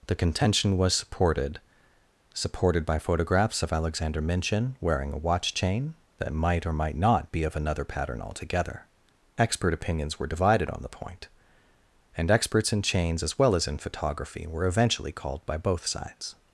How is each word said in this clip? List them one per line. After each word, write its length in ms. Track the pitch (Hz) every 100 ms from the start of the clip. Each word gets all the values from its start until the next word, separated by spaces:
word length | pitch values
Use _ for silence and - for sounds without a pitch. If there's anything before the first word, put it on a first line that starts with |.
| -
The 80 |
contention 600 | 92 87 - - 101 104 92
was 160 | 92
supported 640 | - - - 87 78 69 78 _ _ _ _ _ _ _
supported 520 | - - - 92 85 78
by 120 | 78
photographs 640 | - 85 82 92 113 -
of 120 | 92
Alexander 480 | 80 80 - 80 76
Minchin 560 | 76 90 - 104 127 131
wearing 320 | 87 71 71
a 60 | 71
watch 360 | 82 85 -
chain 420 | - 92 107 147 160 _ _
that 120 | 64
might 340 | 76 82 87 82
or 60 |
might 240 | 78 78 73
not 360 | 107 113 -
be 120 | 80
of 120 | 78 78
another 280 | 76 73
pattern 380 | 71 - 65 62
altogether; 640 | - - - 90 - - - _ _ _ _ -
expert 360 | 117 - 90
opinions 440 | 80 - 82 73 -
were 100 | 69
divided 420 | 80 95 110 76
on 120 | -
the 140 | 80 -
point; 320 | - 87 - _ _ _ _ _ _ _ _ -
and 160 | 82
experts 400 | 110 - 107 -
in 100 | 104
chains 400 | - 95 82 82
as 160 | 82 -
well 180 | 135 87
as 120 | 71
in 100 | 71
photography 680 | - - 76 73 78 - 80
were 180 | 80 92
eventually 460 | 90 117 - -
called 340 | - 69 67 -
by 120 | 78
both 280 | 98 87 -
sides. 500 | - - - - - _